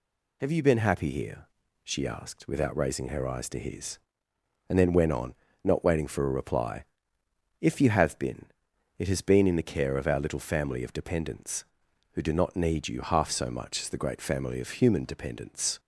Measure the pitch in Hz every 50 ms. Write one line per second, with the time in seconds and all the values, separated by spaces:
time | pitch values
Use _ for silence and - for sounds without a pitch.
0 | _ _ _ _ _ _ _ _ 135 139 165 165 131 143 123 113 110 104 90 -
1 | 87 73 65 71 53 53 - - - _ _ _ _ _ _ _ _ - - -
2 | 67 62 - - - - - _ - - 69 69 73 69 - 78 71 65 67 -
3 | 65 62 71 73 65 65 64 62 62 - 69 65 60 62 - - - - - _
4 | _ _ _ _ _ _ _ _ _ _ _ _ _ _ 90 92 92 87 87 87
5 | 82 78 71 60 62 64 - _ _ _ _ _ _ 95 87 - - 90 82 78
6 | 76 71 - - 71 69 65 67 - - 78 64 58 55 50 - - _ _ _
7 | _ _ _ _ _ _ _ _ _ _ _ _ - 160 - - 147 120 107 101
8 | 85 76 - _ 67 64 57 - - _ _ _ _ _ _ _ _ _ _ -
9 | 101 90 95 85 - - 98 101 98 95 87 82 80 - - 78 69 67 67 69
10 | 69 78 71 69 73 76 - 69 - - 87 76 73 69 64 62 62 58 _ 78
11 | - - 90 82 80 - 53 - - - - - - _ _ _ _ _ _ _
12 | _ _ _ 87 71 80 76 85 90 - - 92 87 82 80 76 73 - 58 64
13 | 65 - 87 78 80 - - - - 62 60 60 - - - - - - - -
14 | - 69 58 - - - 73 67 67 62 62 64 62 - - - 127 123 104 73
15 | 65 - - - - 69 57 - - - _ - - - - - _